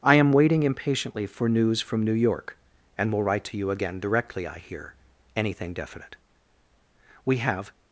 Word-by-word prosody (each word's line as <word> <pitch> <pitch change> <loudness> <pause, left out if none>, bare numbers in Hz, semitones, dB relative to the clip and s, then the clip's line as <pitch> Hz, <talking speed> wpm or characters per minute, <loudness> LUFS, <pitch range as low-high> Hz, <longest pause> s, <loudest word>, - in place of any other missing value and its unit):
I 140 - +9
am 145 -1 +7
waiting 155 +2 +6
impatiently 135 -6 -1
for 120 +4 -3
news 115 -1 +3
from 110 0 -2
New 110 0 +1
York, 115 +1 0 0.4
and 110 -1 0
will 105 - +1
write 100 0 0
to 105 - -8
you 100 -1 -2
again 95 -2 -4
directly 100 -3 -2
I - - -12
hear - - -13 0.4
anything 90 -4 -4
definite. - - -12 1.1
We 130 -1 +2
have 100 -6 -2
110 Hz, 165 wpm, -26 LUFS, 100-130 Hz, 1.1 s, I